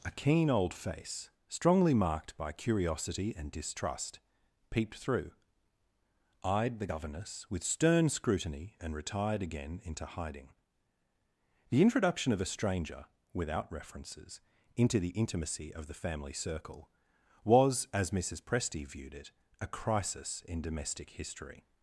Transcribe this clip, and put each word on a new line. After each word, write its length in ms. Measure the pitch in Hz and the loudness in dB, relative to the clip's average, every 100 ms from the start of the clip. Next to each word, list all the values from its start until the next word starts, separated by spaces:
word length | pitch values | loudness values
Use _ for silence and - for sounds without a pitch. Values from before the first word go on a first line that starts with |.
A 60 | - | -8
keen 400 | - 139 165 156 | -2 4 4 6
old 240 | 117 90 | 4 2
face, 560 | - - - - - - _ _ | -2 -6 -6 -10 -12 -12 _ _
strongly 460 | - 170 185 175 | 2 6 8 8
marked 420 | 120 87 78 - | 6 6 2 -4
by 160 | - 76 | -8 -8
curiosity 840 | - 120 107 87 78 - 87 101 - | -4 0 2 2 0 -4 -4 -4 -4
and 140 | 73 | -8
distrust, 680 | 80 - - 85 67 - - _ _ _ _ _ | -6 -8 -4 -4 -4 -10 -12 _ _ _ _ _
peeped 260 | 120 113 - | -2 -2 -4
through 340 | - 113 80 - _ _ _ _ _ _ _ _ _ _ | -2 -2 -2 -14 _ _ _ _ _ _ _ _ _ _
eyed 360 | 95 101 120 113 | 0 2 2 -2
the 80 | |
governess 600 | 98 80 80 76 104 - - | -4 -4 -4 -8 -10 -14 -4
with 140 | 87 | -4
stern 440 | - - 160 170 160 | -2 2 6 6 4
scrutiny 680 | - - 92 - 71 90 _ | 2 2 2 0 -6 -10 _
and 140 | 82 | -8
retired 480 | 76 - 101 104 107 | -6 -4 -2 -2 -2
again 380 | 90 76 71 87 | -4 -6 -8 -8
into 240 | 82 76 78 | -8 -8 -8
hiding. 440 | - 80 71 65 _ _ _ _ _ _ _ _ _ _ _ _ | -6 -8 -8 -16 _ _ _ _ _ _ _ _ _ _ _ _
The 120 | 123 | 6
introduction 480 | 214 262 185 - 135 | 6 6 2 2 0
of 100 | 98 | 2
a 40 | |
stranger 600 | 92 - 104 92 78 67 - _ _ | 0 -2 -2 0 -4 -8 -16 _ _
(without 400 | 87 78 85 - | -6 -2 -2 -4
references) 680 | 78 - 73 69 - - - _ _ _ - | -10 -10 -14 -14 -16 -18 -20 _ _ _ 2
into 240 | 120 110 | 4 4
the 100 | 87 | 0
intimacy 640 | 107 110 90 78 - 78 | 0 0 0 -4 -6 -8
of 140 | 80 78 | -10 -12
the 120 | 80 | -6
family 320 | 90 76 71 | -4 -4 -6
circle 580 | 73 - 78 - 73 - _ _ _ _ _ | -8 -6 -6 -8 -16 -18 _ _ _ _ _
was, 460 | 104 123 135 127 - | 8 8 8 2 -2
as 200 | 98 90 | 0 2
Missus 280 | 98 - 80 | 0 -2 -8
Presty 460 | - 123 - 80 69 | -2 -2 -2 -6 -8
viewed 280 | 69 67 | -12 -12
it, 180 | 73 - _ _ _ | -14 -16 _ _ _
a 60 | 104 | -10
crisis 760 | - - 107 92 69 - - | -4 0 2 0 -8 -10 -12
in 200 | - 85 | -6 -4
domestic 480 | 80 78 71 - - | -2 -4 -4 -8 -12
history. 540 | - - - 73 - _ _ | -10 -10 -10 -14 -16 _ _